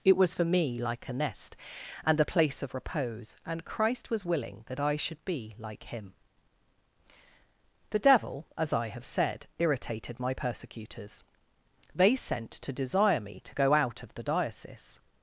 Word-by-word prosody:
It 190 0 +7
was 185 -2 +7
for 175 - +1
me 165 -8 +1
like 120 +2 -5
a - - -4
nest 145 +3 -1 0.5
and 160 0 +4
a - - +6
place 155 -2 +4
of 135 -2 -7
repose 120 -4 -5
and 165 0 -6
Christ 225 +3 0
was 220 -4 -1
willing 145 -10 -4
that 130 +2 -7
I 145 +1 +1
should 160 +1 -5
be 125 - -5
like 110 -2 -11
Him. 105 -5 -10 1.8
The 210 - +1
Devil, 210 - +4
as 160 -1 +4
I 115 0 0
have 105 - -10
said, - - +2
irritated 125 -7 -2
my 125 +1 -1
persecutors. 115 -4 -4 0.7
They 195 +8 +5
sent 115 - +1
to 135 - -3
desire 145 +9 +3
me 105 -1 -12
to - - -9
go 140 +1 +3
out 145 -6 +1
of - - -15
the - - -10
diocese. - - 0
140 Hz, 165 wpm, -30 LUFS, 120-170 Hz, 1.8 s, It